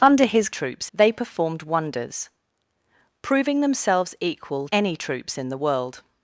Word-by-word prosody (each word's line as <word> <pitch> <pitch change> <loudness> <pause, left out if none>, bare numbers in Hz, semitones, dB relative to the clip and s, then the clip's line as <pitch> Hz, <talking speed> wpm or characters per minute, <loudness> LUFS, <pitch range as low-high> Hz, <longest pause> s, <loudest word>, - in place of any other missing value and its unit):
Under 275 0 +9
his 225 -3 +3
troops, 125 - -5
they 210 +2 +6
performed 165 -9 -4
wonders, 155 -6 -3 0.9
proving 280 +1 +2
themselves 200 -10 +2
equal 140 -4 -4
any 200 -6 +2
troops 130 0 -5
in 130 -2 -5
the 135 +1 -6
world. 130 -3 -2
170 Hz, 135 wpm, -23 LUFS, 140-235 Hz, 0.9 s, Under